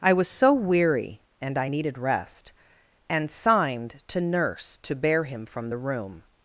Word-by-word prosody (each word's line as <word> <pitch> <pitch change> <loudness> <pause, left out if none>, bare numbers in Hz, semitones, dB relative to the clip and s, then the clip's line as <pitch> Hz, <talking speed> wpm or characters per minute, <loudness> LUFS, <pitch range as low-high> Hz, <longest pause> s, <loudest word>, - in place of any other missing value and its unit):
I 190 0 +6
was 185 -1 +3
so 260 +8 +6
weary 175 - +1 0.2
and 135 +1 -5
I 130 +1 -2
needed 145 -1 -4
rest, 130 +2 -3 0.6
And 155 -2 -1
signed 140 - +3
to 180 - -1
nurse 175 -1 -1
to 150 - -4
bear 155 +4 +1
him 115 -7 -11
from 115 0 -10
the 120 +1 -6
room. 115 -10 -8
150 Hz, 170 wpm, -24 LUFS, 125-175 Hz, 0.6 s, I